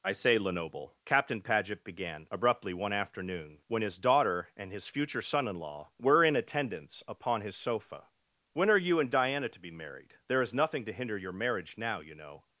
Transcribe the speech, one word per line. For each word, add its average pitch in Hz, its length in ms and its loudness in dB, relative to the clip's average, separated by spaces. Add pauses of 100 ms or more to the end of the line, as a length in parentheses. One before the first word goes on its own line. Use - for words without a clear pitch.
"I 98 100 0
say, 117 260 4
Lenoble," 85 640 -2
Captain 139 380 2
Paget 104 400 0
began 85 480 -8
abruptly 104 420 0
one 98 180 -2
afternoon 92 760 -4
when 113 160 0
his 90 160 -6
daughter 107 580 2
and 95 140 -10
his 98 160 -10
future 143 340 -4
son 139 260 0
in 98 80 -4
law 76 440 -10
were 147 260 6
in 156 100 4
attendance 113 720 -4
upon 113 340 -2
his 101 140 -6
sofa, - 520 -6 (460)
"when 190 180 4
are 208 80 8
you 175 200 4
and 135 120 2
Diana 131 380 2
to - 100 -14
be 87 100 -12
married? 76 460 -12 (100)
There 131 160 2
is 117 140 -2
nothing 143 300 0
to 107 80 -6
hinder 107 260 -4
your 92 140 -8
marriage 101 440 -4
now, 107 220 -4
you 78 160 -14
know." 73 300 -16 (160)